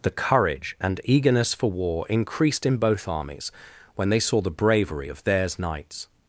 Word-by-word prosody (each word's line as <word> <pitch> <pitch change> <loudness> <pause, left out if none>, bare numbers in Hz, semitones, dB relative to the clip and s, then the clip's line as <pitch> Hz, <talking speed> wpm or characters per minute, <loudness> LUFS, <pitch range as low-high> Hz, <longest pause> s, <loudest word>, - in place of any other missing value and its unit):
The - - 0
courage - - +1
and 95 0 -3
eagerness 130 -3 +4
for 125 -4 -1
war 90 -3 -3
increased 120 +8 0
in 130 -1 +2
both 110 -3 0
armies 75 -3 -6 0.4
when 95 - -1
they 110 +2 +4
saw 110 0 +2
the 95 -1 -4
bravery 95 -6 +1
of - - -13
theirs 95 -2 0
knights. 80 -5 -8
100 Hz, 170 wpm, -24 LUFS, 85-115 Hz, 0.4 s, eagerness